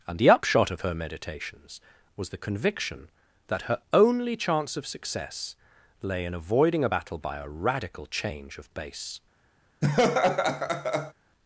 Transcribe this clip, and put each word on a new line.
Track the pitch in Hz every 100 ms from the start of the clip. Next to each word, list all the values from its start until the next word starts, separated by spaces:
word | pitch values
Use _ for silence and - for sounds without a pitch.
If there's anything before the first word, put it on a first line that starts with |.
| -
And | 85
the | 131
upshot | 240 - 131 101
of | 90
her | 92
meditations | 82 78 78 - 76 - 71 78 - - - _
was | - 95
the | -
conviction | - 101 175 208 - 65 - _ _ _ -
that | 107
her | - 120 _
only | 175 226 247 240 226
chance | - 156 147 151
of | 135
success | - - - 71 - - - _ _ _ _
lay | 98 90 87
in |
avoiding | 87 82 117 160 165
a | 120
battle | 90 - 82
by | 73 71
a | 71
radical | 78 104 135 90 - 73
change | - 110 76 69 -
of | -
base. | - 73 - - - _ _ _ _ _ _ 147 - 240 - 185 - 165 143 143 170 - 151 - - _ _